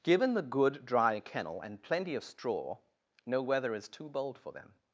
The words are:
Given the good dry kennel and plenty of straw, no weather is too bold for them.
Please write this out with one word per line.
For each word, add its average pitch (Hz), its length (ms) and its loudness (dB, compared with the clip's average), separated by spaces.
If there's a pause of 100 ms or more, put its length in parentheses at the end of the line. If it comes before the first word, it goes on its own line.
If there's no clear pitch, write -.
Given 214 300 6
the 214 80 2
good 135 440 2
dry 113 340 4
kennel 90 420 -6
and 104 220 -10
plenty 175 340 -2
of 107 80 -4
straw, 85 540 -4 (480)
no 127 160 0
weather 127 320 0
is 101 140 -8
too 156 200 -16
bold 139 300 -6
for - 140 -14
them. - 220 -18 (200)